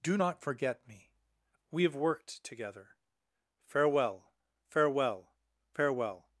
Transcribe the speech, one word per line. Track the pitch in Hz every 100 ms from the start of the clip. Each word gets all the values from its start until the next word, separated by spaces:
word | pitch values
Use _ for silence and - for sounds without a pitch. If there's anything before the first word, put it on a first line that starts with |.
Do | 160
not | 202 180 165
forget | - 120 135 120 -
me. | 101 _ _ _ _ _ _ _
We | 160
have | 175
worked | 139 160 156 - -
together. | - 117 107 101 101 _ _ _ _ _ _ _
Farewell! | _ 143 147 143 120 95 _ _ _ _ _
Farewell! | 156 151 139 127 95 92 _ _ _ _
Farewell! | - 147 123 113 90 _ _